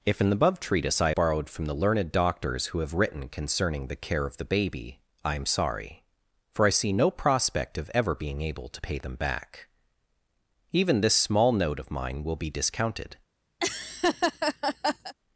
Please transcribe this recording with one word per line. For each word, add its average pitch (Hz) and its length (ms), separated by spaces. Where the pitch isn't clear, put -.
If 104 140
in 101 120
the 101 40
above 170 240
treatise 73 400
I 80 160
borrowed 78 340
from - 160
the 73 100
learned 95 380
doctors 87 540
who 85 140
have 76 120
written 76 360
concerning 78 580
the 67 100
Care 71 300
of - 100
the 82 80
Baby, 82 560
I 73 100
am 69 120
sorry; 60 580
for 107 140
I 101 40
see 101 220
no 131 180
prospect - 680
of 73 160
ever 107 200
being 73 280
able 73 260
to - 140
pay 73 180
them 64 160
back. - 540
Even 165 300
this 107 120
small 110 380
note 82 260
of 71 140
mine 67 320
will 80 120
be 78 140
discounted. - 680